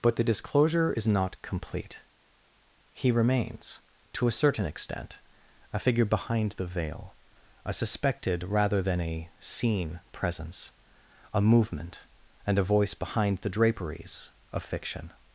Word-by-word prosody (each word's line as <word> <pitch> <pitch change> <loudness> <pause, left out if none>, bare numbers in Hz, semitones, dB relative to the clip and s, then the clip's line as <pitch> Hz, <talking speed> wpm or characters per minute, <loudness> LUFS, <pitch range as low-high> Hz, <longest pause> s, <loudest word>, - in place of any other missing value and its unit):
But 120 -1 +3
the 115 - +1
disclosure 150 +8 +3
is 115 -1 0
not 95 -3 +1
complete. - - -7 0.9
He 130 - +1
remains, 120 +1 0 0.3
to 125 - 0
a 115 - +4
certain 140 -9 +4
extent, 75 - -4 0.5
a - - -1
figure 120 -2 +2
behind 110 0 -1
the 95 - -3
veil; 85 -3 -7 0.5
a - - -4
suspected 90 -1 +2
rather 105 0 +1
than 90 -2 -1
a 80 0 -5
seen 90 -8 +4
presence, 85 0 -2 0.6
a - - +2
movement 105 -7 +2 0.5
and 100 -1 +1
a 100 0 +1
voice 105 -1 +4
behind 100 -4 -1
the 100 - -4
draperies 95 -6 -1 0.2
of - - -5
fiction. - - -7
105 Hz, 135 wpm, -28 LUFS, 90-115 Hz, 0.9 s, a